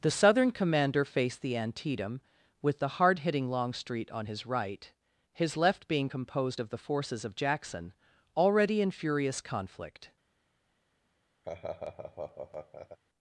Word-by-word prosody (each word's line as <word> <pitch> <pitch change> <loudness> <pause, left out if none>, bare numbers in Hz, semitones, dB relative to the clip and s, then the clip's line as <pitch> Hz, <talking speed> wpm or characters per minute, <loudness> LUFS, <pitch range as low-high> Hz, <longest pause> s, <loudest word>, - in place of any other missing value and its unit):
The 155 - +3
Southern 220 - +7
commander 145 - +2
faced 125 -3 -1
the 130 -3 -2
Antietam 120 +2 -4 0.4
with 145 0 0
the 140 -1 -2
hard 180 0 +6
hitting 145 -5 -1
Longstreet 125 -2 -4
on 115 -1 -7
his 110 +1 -8
right, 105 -6 -4 0.4
his 165 -2 -1
left 180 +4 +3
being 140 -4 +1
composed 130 -1 -3
of 120 -3 -5
the 120 - -8
forces 140 -6 -4
of 110 - -8
Jackson, 140 - -3 0.4
already 210 +4 +5
in 195 -2 +2
furious 145 -5 -1
conflict. 95 -2 -9
140 Hz, 125 wpm, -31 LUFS, 120-160 Hz, 0.4 s, Southern